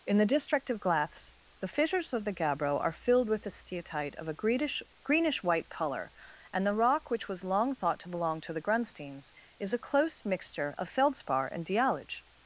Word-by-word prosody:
In 205 Hz, -, +2 dB
the 210 Hz, -, +7 dB
district 280 Hz, +2 st, +2 dB
of 230 Hz, -, -3 dB
Glatz 165 Hz, -5 st, 0 dB, 0.2 s
the 190 Hz, -, -4 dB
fissures 325 Hz, -, +1 dB
of 235 Hz, -4 st, -2 dB
the 210 Hz, -1 st, -2 dB
gabbro 145 Hz, -4 st, 0 dB
are -, -, +1 dB
filled 245 Hz, +6 st, +3 dB
with 215 Hz, -1 st, -1 dB
a 205 Hz, -, -4 dB
steatite 155 Hz, -7 st, -1 dB
of 160 Hz, -, -10 dB
a 155 Hz, -, -3 dB
greenish 245 Hz, -, 0 dB, 0.2 s
greenish 310 Hz, -2 st, +3 dB
white 170 Hz, -2 st, +1 dB
colour, -, -, -4 dB, 0.4 s
and 185 Hz, 0 st, 0 dB
the 205 Hz, -, +3 dB
rock 245 Hz, +7 st, +3 dB
which 230 Hz, -1 st, -2 dB
was 190 Hz, -2 st, -4 dB
long 205 Hz, +8 st, +1 dB
thought 175 Hz, -8 st, 0 dB
to 180 Hz, -, -12 dB
belong 165 Hz, -2 st, -2 dB
to 165 Hz, -, -8 dB
the 160 Hz, -, -4 dB
grunsteins 150 Hz, -, -2 dB, 0.3 s
is 200 Hz, +3 st, +1 dB
a 240 Hz, -, -6 dB
close 295 Hz, 0 st, +2 dB
mixture 170 Hz, -7 st, -2 dB
of 185 Hz, -2 st, -6 dB
feldspar 265 Hz, -, +2 dB
and 170 Hz, -1 st, -7 dB
diallage. 240 Hz, +7 st, 0 dB
200 Hz, 200 wpm, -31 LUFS, 165-250 Hz, 0.4 s, the